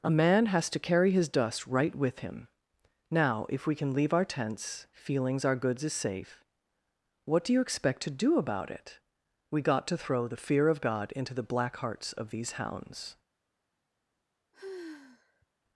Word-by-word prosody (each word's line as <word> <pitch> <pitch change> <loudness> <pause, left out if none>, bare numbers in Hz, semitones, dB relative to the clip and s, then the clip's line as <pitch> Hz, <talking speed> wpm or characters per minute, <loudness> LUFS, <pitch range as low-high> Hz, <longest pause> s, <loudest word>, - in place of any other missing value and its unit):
A 160 - +2
man 170 +8 +6
has 170 -6 +1
to 160 - -3
carry 175 +5 +4
his 185 -3 +4
dust 130 -6 -1
right 130 +6 +1
with 135 -2 -2
him. - - -11 0.6
Now, 140 -10 +2
if 135 +2 -5
we 155 - +2
can 145 -3 -2
leave 145 +4 +1
our 175 +2 +4
tents 110 - -6
feelings 135 -1 -2
our 135 -1 +3
goods 125 +1 -2
is 155 - -2
safe, 95 -1 -5 0.8
what 165 +4 +2
do 250 - +2
you 255 - +5
expect 140 - -1
to 165 - -4
do 255 - +3
about - - -2
it? - - -14 0.5
We 150 -1 0
got 130 - +2
to 175 - -1
throw 125 -6 -2
the 120 - -8
fear 145 +3 +3
of 160 -1 +2
God 110 -6 -2
into 135 -1 -6
the 125 -1 -4
black 120 +2 -2
hearts - - -6
of 110 0 -9
these 115 +1 -5
hounds." - - -9
140 Hz, 170 wpm, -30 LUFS, 125-160 Hz, 0.8 s, man